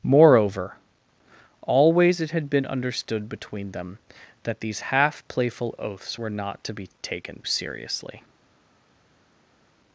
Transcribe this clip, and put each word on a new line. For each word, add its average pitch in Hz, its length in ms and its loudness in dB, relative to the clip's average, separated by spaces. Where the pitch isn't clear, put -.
Moreover, 113 720 6
always 170 580 4
it 160 120 -4
had 156 180 -4
been 139 160 0
understood 120 640 -6
between 101 420 -10
them 92 280 -12
that 113 180 -6
these 110 280 -6
half 139 380 0
playful 120 500 -4
oaths 104 420 -10
were 113 120 -8
not 104 360 -8
to - 80 -8
be 101 160 -12
taken - 420 -10
seriously. - 800 -8